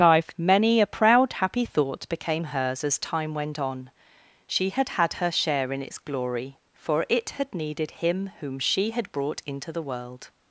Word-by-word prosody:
life 165 Hz, -1 st, +7 dB
Many 200 Hz, +6 st, +5 dB
a 210 Hz, -, +5 dB
proud 235 Hz, +5 st, +6 dB
happy 195 Hz, +6 st, 0 dB
thought 145 Hz, -, -2 dB
became 165 Hz, -1 st, -2 dB
hers 130 Hz, -2 st, -2 dB
as 145 Hz, -2 st, +2 dB
time 155 Hz, -1 st, -3 dB
went 150 Hz, 0 st, -4 dB
on. 130 Hz, -2 st, -5 dB, 0.6 s
She 190 Hz, +1 st, +1 dB
had 265 Hz, +4 st, 0 dB
had 170 Hz, -3 st, +2 dB
her 175 Hz, -, +2 dB
share 140 Hz, -6 st, +1 dB
in 135 Hz, 0 st, -3 dB
its -, -, -10 dB
glory, 130 Hz, -1 st, -5 dB, 0.2 s
for 155 Hz, 0 st, -1 dB
it 240 Hz, -1 st, +1 dB
had 280 Hz, -1 st, -4 dB
needed 155 Hz, -2 st, -4 dB
him 185 Hz, +3 st, -2 dB
whom 135 Hz, -3 st, -6 dB
she 195 Hz, +10 st, +2 dB
had 230 Hz, -2 st, -4 dB
brought 145 Hz, +1 st, -3 dB
into 140 Hz, +3 st, -7 dB
the 165 Hz, 0 st, -5 dB
world. 125 Hz, -2 st, -9 dB
155 Hz, 185 wpm, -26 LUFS, 135-190 Hz, 0.6 s, life